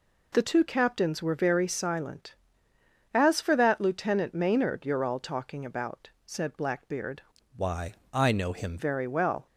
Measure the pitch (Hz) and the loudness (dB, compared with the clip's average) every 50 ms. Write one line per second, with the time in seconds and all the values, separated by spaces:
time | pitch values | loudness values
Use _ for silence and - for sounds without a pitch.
0 | _ _ _ _ _ _ - 240 226 - - 330 320 - - 269 247 240 - - | _ _ _ _ _ _ 0 0 2 4 2 2 2 4 2 2 0 2 2 0
1 | 190 160 156 - 170 160 160 151 180 175 175 175 180 175 - - - 175 170 165 | 0 0 0 -2 -2 -4 -2 2 2 2 2 2 0 0 -2 -4 -4 -4 -4 -4
2 | 147 127 - - _ - - _ _ _ _ _ _ _ _ _ _ _ _ _ | -6 -8 -10 -14 _ -20 -20 _ _ _ _ _ _ _ _ _ _ _ _ _
3 | _ _ - 226 277 311 320 - - - 311 247 240 226 214 - 202 190 185 - | _ _ 2 4 4 6 4 2 2 2 4 6 6 4 4 4 2 0 0 0
4 | - 214 202 202 175 - - 170 175 185 214 262 254 165 - - - 135 143 131 | -2 0 2 2 0 -2 -2 0 2 2 4 2 2 0 -2 -4 -4 -2 -2 0
5 | 135 123 123 131 - - 147 127 127 - - 143 139 123 123 123 120 117 - _ | 0 -2 -2 -4 -6 -6 -6 -6 -6 -8 -10 -10 -10 -8 -6 -6 -6 -6 -8 _
6 | - - _ _ _ - - - 165 147 _ - 151 139 123 - _ _ 131 131 | -18 -20 _ _ _ -12 -6 -4 -4 -4 _ -4 -4 -4 -4 -4 _ _ -8 -6
7 | - 110 139 - - _ _ - _ _ - - 95 92 85 85 85 85 - _ | -6 -6 -8 -10 -14 _ _ -20 _ _ -6 -4 -4 -4 -2 -4 -6 -10 -12 _
8 | _ _ - 131 135 127 113 101 90 87 90 - 101 90 85 - 156 147 139 135 | _ _ 0 2 2 2 2 0 -2 -4 -4 -4 -6 -6 -6 -4 -4 -4 -2 -2
9 | 127 123 131 156 180 165 107 67 - _ _ | -4 -4 -2 0 0 0 -2 -4 -8 _ _